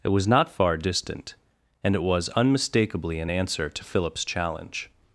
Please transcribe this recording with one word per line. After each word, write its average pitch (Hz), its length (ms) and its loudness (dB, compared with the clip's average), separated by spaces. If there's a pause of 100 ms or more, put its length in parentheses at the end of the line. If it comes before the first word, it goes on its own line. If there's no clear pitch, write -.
It - 60 0
was 98 180 2
not 127 220 4
far 87 280 2
distant. - 580 -4 (480)
And 101 120 2
it 85 80 0
was 90 260 0
unmistakably 110 880 2
an 82 120 -4
answer 87 400 -2
to - 140 -12
Philip's - 400 -2
challenge. 85 680 -6 (240)